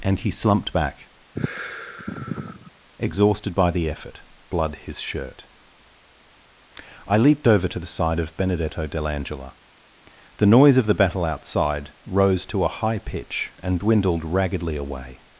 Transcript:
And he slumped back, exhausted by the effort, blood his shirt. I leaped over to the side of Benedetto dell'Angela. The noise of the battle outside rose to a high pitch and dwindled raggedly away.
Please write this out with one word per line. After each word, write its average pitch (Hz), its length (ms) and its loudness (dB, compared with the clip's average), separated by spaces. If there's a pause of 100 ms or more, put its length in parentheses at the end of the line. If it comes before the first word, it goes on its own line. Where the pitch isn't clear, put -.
And 98 160 2
he 104 120 -2
slumped - 420 0
back, 76 380 -2 (1900)
exhausted 101 560 0
by 90 160 4
the 82 180 -2
effort, - 340 -10 (280)
blood 80 260 -2
his - 240 -12
shirt. - 460 -8 (1600)
I 101 100 2
leaped 139 320 4
over 95 220 6
to - 100 -4
the 82 80 -8
side 82 320 0
of 78 180 -4
Benedetto 82 500 -2
dell'Angela. 73 640 -6 (880)
The 104 80 4
noise 127 320 8
of 110 80 2
the 104 80 4
battle 90 300 2
outside 76 680 -2 (160)
rose 95 400 2
to 95 180 -2
a 80 40 2
high 110 300 -4
pitch - 520 -8 (120)
and 92 180 0
dwindled 95 440 2
raggedly 85 540 -2
away. 65 440 -10 (180)